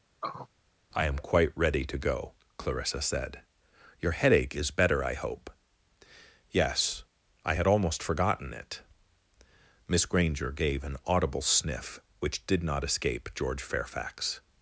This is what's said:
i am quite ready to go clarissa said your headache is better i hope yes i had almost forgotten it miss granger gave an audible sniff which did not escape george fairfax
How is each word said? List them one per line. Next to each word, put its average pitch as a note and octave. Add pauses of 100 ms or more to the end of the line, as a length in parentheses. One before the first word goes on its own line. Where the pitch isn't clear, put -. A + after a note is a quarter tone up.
(920)
i D#2+
am C#2
quite -
ready D2
to C#2
go C2+ (240)
clarissa B1+
said C2 (600)
your E2
headache D#2+
is D2
better D#2
i B1+
hope - (1000)
yes - (420)
i E2
had F2
almost G2
forgotten E2
it - (1040)
miss F2
granger D#2
gave C#2+
an C#2+ (100)
audible C#2+
sniff - (200)
which -
did F2+
not D2
escape -
george C2
fairfax - (220)